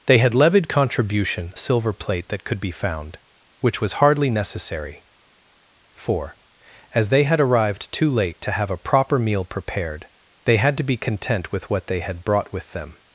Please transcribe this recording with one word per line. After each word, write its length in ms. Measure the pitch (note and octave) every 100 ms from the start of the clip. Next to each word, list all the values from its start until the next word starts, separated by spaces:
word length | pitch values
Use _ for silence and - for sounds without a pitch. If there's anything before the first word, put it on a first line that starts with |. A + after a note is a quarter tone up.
| -
They 120 | B2+
had 140 | B2
levied 340 | A#2+ D#3 G3 D#3+
contribution 840 | D3 C3+ - G#2 G#2 G2 - F2
silver 380 | - - A#2+ A2+
plate 360 | G2 - F#2 -
that 140 | G2+
could 160 | - G#2+
be 120 | F#2
found, 480 | - F#2+ D#2+ D#2 - _ _ _ _
which 200 | B2 -
was 140 | G#2+
hardly 380 | - D3 D3 C#3
necessary, 760 | A2 G2+ - - D#2+ D2 D2 _ _ _ _ _ _ _ _ _
for, 440 | - - F2+ C#2+ - _ _ - - -
as 160 | A#2+ G#2
they 140 | C3+
had 180 | C#3+ D#3+
arrived 500 | C3+ B2 G#2+ G2 -
too 180 | - D#3
late 320 | A#2+ F#2 -
to 100 | -
have 180 | F#2+ G2
a 80 | F2+
proper 400 | - C3+ C3+ C#3
meal 280 | A2+ G2+
prepared, 640 | F2+ G2+ - - E2 D2+ - _ _ _
they 120 | - A2
had 200 | C3+ C#3
to 60 |
be 140 | C3+ B2+
content 540 | - G#2 - G#2 F2
with 180 | G2 -
what 180 | G2 -
they 120 | F#2
had 260 | E2 F2+
brought 260 | F#2+ G2+ -
with 200 | G2 -
them. 240 | F2+ D#2 - _